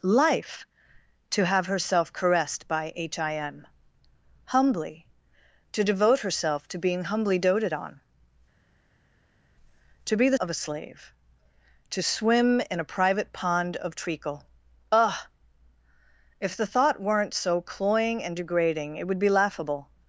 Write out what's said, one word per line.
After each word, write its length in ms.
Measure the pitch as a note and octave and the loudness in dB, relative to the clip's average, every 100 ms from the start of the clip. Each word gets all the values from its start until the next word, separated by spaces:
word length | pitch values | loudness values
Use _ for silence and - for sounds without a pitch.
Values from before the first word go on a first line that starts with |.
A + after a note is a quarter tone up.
Life! 600 | F#3 A#3 D#4 G3+ - - - _ _ - _ _ _ | 4 4 4 2 -4 -16 -18 _ _ -20 _ _ _
to 160 | - | 0
have 220 | F3 F#3+ F3+ | 2 2 0
herself 440 | F#3+ - F3+ E3 | -4 2 2 0
caressed 560 | - F3+ F3 D3+ - - | 0 2 2 2 -6 -4
by 220 | D#3 D#3 | -4 -4
HIM; 760 | - E3 - D#3 D#3 D3 C#3+ - _ _ _ _ _ _ - | -8 -8 -4 -4 -2 -6 -8 -20 _ _ _ _ _ _ -20
humbly 600 | - C4 C4+ F#3+ D#3+ D#3 _ _ _ _ _ _ _ | 0 4 4 2 -4 -10 _ _ _ _ _ _ _
to 100 | - | 0
devote 380 | G3+ F#3+ G#3+ C4+ | 0 4 4 4
herself 460 | G3 - D#3+ D3 _ | 2 -2 0 -2 _
to 100 | F3+ | -2
being 240 | F#3 F3+ | -2 -2
humbly 340 | E3+ G#3+ G#3 F#3 | -2 -2 0 2
doted 340 | F#3 G3+ G#3 | 2 2 0
on; 300 | D3+ D#3+ C#3 _ _ _ _ _ _ _ _ _ _ _ _ _ _ _ _ - _ _ _ | -4 -8 -16 _ _ _ _ _ _ _ _ _ _ _ _ _ _ _ _ -20 _ _ _
to 100 | - | -4
be 140 | G#3+ C4 | 2 2
the 100 | |
of 160 | C4 F3+ | 2 -2
a 100 | D#3+ | -6
slave; 520 | - D3+ - - - _ _ _ _ _ _ _ _ | -6 -8 -10 -18 -20 _ _ _ _ _ _ _ _
to 120 | - | -6
swim 580 | - - G#3+ A#3 A#3+ A#3+ | -4 0 2 4 4 2
in 180 | - F3 | 0 -6
a 120 | D#3 | -6
private 420 | - F#3 G3 G#3 | 0 2 2 -4
pond 420 | - F#3 F3 F3 | -6 -2 -2 -2
of 220 | E3+ F3 - | -6 -8 -8
treacle 500 | - D#3 D3+ D3 - _ _ _ _ | -8 -6 -8 -10 -16 _ _ _ _
ugh! 340 | A3 A3 E3 - _ _ _ _ _ _ _ _ _ _ _ | 2 4 0 -12 _ _ _ _ _ _ _ _ _ _ _
If 160 | G3 | -6
the 120 | - D4 | -4 -2
thought 340 | B3 D4 - | 2 2 2
weren't 340 | G3 G#3+ G#3 | -2 0 -2
so 260 | - F#3 F3 | -4 -2 -2
cloying 600 | F3 - G3 A3 A3+ A3+ | -4 -4 0 2 0 -2
and 140 | F3 E3+ | -6 -8
degrading, 580 | F3 F3 E3 D#3 D3 | -2 0 0 -2 -6
it 140 | D#3 F3+ | -8 -6
would 100 | F#3+ | 0
be 120 | G3+ | 2
laughable. 600 | G3 G3+ - D3+ C#3+ - _ | 4 2 -2 -6 -6 -8 _